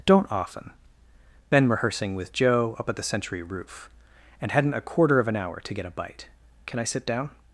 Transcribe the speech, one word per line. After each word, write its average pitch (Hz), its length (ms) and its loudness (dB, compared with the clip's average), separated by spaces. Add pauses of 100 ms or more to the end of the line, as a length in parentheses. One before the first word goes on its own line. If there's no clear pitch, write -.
"Don't 196 260 6
often. - 400 -6 (760)
Been 139 200 6
rehearsing 104 460 -2
with 92 180 -8
Joe 120 460 2
up 113 100 -4
at 110 60 -4
the - 80 -8
Century 98 400 -6
Roof, 90 460 -12 (500)
and 110 120 -6
hadn't 143 220 2
a 113 80 -4
quarter 143 380 4
of 113 80 2
an 110 80 -2
hour 90 240 -4
to - 140 -12
get 98 120 -6
a 90 60 -12
bite. - 360 -12 (380)
Can 120 140 -6
I 117 40 -4
sit - 220 -6
down?" 123 240 -2 (240)